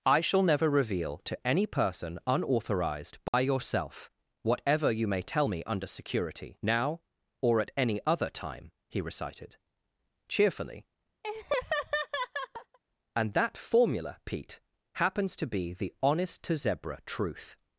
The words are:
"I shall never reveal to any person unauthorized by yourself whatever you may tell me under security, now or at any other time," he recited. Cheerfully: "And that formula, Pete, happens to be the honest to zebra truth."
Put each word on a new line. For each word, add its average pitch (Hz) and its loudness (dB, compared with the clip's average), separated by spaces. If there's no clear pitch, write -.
"I 143 6
shall 190 4
never 160 4
reveal 101 2
to - -4
any 165 2
person 92 -2
unauthorized 98 0
by - 2
yourself 127 -2
whatever 139 2
you 113 2
may 95 2
tell 147 0
me 90 -2
under 95 -2
security, - -6
now 120 0
or 117 6
at 104 -2
any 117 0
other 147 0
time," - -10
he 98 -2
recited. 78 -8
Cheerfully: - 0
"And 110 0
that 208 0
formula, 131 2
Pete, - -8
happens 190 -2
to 151 -2
be 92 -2
the 92 -6
honest 160 0
to 160 -2
zebra 80 -2
truth." - -4